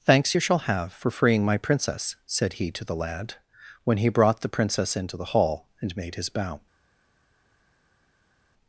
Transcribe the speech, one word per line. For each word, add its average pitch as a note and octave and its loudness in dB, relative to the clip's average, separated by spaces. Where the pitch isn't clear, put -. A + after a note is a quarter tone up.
"Thanks C#3 4
you F3 2
shall F3 2
have F#2 -4
for - -4
freeing A2+ 4
my G#2 2
Princess", - -2
said - -2
he E2+ -4
to - -10
the F2 -6
lad, E2 -8
when A2+ 2
he A2 2
brought A2 4
the - -4
Princess G#2 -2
into F#2+ -6
the F2 -8
hall, D#2+ 2
and F#2 -6
made F2 -8
his F2 -8
bow. F#2 -6